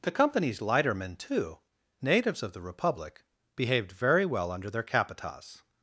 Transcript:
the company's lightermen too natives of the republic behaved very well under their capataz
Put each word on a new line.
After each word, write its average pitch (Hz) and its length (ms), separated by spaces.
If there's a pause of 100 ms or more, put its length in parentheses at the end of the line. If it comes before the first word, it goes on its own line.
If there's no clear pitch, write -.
the 175 80
company's 190 500
lightermen 104 580
too 113 420 (420)
natives 160 400
of 101 120
the 95 80
republic 87 640 (320)
behaved 120 340
very 147 340
well 101 240
under 95 200
their 113 140
capataz 90 800 (200)